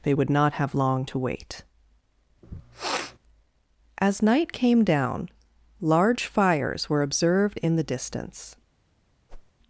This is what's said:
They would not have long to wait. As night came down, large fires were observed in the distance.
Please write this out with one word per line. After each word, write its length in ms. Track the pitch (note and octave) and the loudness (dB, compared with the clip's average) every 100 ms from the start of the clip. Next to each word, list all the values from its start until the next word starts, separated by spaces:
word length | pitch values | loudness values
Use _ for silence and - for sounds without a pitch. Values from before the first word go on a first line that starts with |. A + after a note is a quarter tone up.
They 100 | D3+ | 0
would 200 | C#3 B2+ | 0 2
not 240 | C#3+ D3 | 2 2
have 200 | - C#3 | 0 -2
long 320 | C#3+ C3+ C3 | 0 0 0
to 140 | C3 C3+ | -4 -6
wait. 460 | B2+ - - - - _ _ _ _ _ _ _ - - - - - - - - _ _ _ _ _ _ _ - | -6 -8 -12 -18 -20 _ _ _ _ _ _ _ -18 -18 -18 -10 -6 -6 -8 -18 _ _ _ _ _ _ _ -2
As 220 | G3 G3 | -2 2
night 300 | G#3+ B3+ E4 | 2 4 0
came 320 | - B3 A#3+ | 0 4 4
down, 460 | G3 D3 B2+ - - _ _ _ _ _ | 4 2 0 -4 -10 _ _ _ _ _
large 460 | D#3+ D#3+ G#3 A#3+ - | 2 4 4 0 -2
fires 640 | - F#3+ D#3 B2 - - | 2 2 2 -2 -6 -2
were 140 | D3 | 0
observed 560 | C#3+ - E3+ F#3 G#3 - | 0 0 2 2 0 -2
in 180 | E3 | 0
the 80 | E3 | 0
distance. 720 | D3+ B2 - - - - - - _ _ _ _ _ _ _ - _ _ | -2 -6 -8 -10 -10 -14 -20 -20 _ _ _ _ _ _ _ -20 _ _